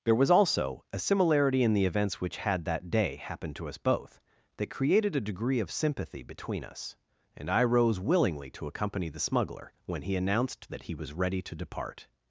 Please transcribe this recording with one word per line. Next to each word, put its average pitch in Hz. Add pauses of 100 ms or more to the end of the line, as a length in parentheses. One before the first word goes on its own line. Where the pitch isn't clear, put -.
There 113
was 135
also 104
a 104
similarity 147
in 113
the 101
events 101
which -
had 90
that 87
day 85
happened -
to -
us 69
both, - (380)
that 104
created 180
a 139
degree 110
of 101
sympathy 95
between 76
us; - (420)
and 80
I 107
rose 117
willingly 98
to -
accompany 92
the 78
smuggler, - (120)
when 82
he 92
announced 101
that -
he 85
was 73
ready 92
to -
depart. - (240)